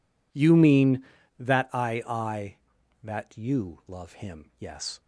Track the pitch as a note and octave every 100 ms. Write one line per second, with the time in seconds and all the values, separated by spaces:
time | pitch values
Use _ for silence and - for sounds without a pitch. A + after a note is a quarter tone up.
0 | _ _ _ C#3 D#3 E3 D#3+ C#3 C3+ C3
1 | - _ _ _ B2 C3 B2+ B2+ A#2+ A#2
2 | A#2 A#2 A2 G#2+ G2+ _ _ _ _ _
3 | G#2+ G#2 - - A2+ C#3 F#2+ D#2 - F2+
4 | F2 - G#2 D#2+ D2 _ F#2 D2 - -